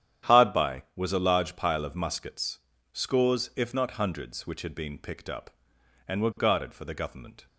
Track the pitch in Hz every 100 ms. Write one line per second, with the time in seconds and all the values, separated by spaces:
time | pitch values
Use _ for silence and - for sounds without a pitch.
0 | _ _ - 120 117 92 71 65 - -
1 | 92 92 92 90 87 - 87 78 76 82
2 | 82 - - - - - _ _ _ -
3 | - 131 127 127 - - 117 131 127 -
4 | 101 78 60 - - 80 85 78 78 71
5 | - 82 - 60 - _ _ _ _ _
6 | - 95 113 - 110 92 65 - 78 78
7 | 78 69 57 - -